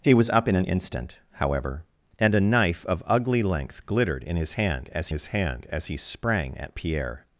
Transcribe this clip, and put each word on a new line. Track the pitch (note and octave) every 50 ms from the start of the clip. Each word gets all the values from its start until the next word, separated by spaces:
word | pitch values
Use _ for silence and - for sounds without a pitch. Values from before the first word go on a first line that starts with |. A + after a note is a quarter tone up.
| -
He | C#3+ C3
was | A#2 A#2 A#2
up | G#2+ A2+ A#2
in | A2+ F#2+
an | F#2 F#2
instant, | - F2+ F#2 - - - A#1+ A#1+ B1 - - _ _ _
however, | - - C#2 C#2+ C#2 C2 C2+ C2+ D#2 E2 _ _ _ _ _ _
and | _ A2+ G#2+ G#2
a | G#2
knife | G2 G#2 A#2 A#2+ G#2 E2+ E2+ - -
of | - F#2 E2 -
ugly | - A2 B2 A#2 B2+ B2 A#2+ G#2+
length | F#2+ F2+ D2+ C2+ B1+ - - -
glittered | - G2+ A#2+ B2 F#2 C#2 C2 -
in | D2+ E2+
his | E2+ D#2+ -
hand | - - G#2+ F#2+ D2+ C2 C2 - -
as | E2 E2
his | - D#2 D2 -
hand | - - G2+ F#2+ D2 B1+ B1 - -
as | - D#2+ -
he | - D#2
sprang | C#2+ - - - - - A#2 A2+ G2 D2 C2 C2
at | - C#2 - _
Pierre. | - - E2 D#2+ D2+ C2+ A#1+ A#1 A#1 _ _ _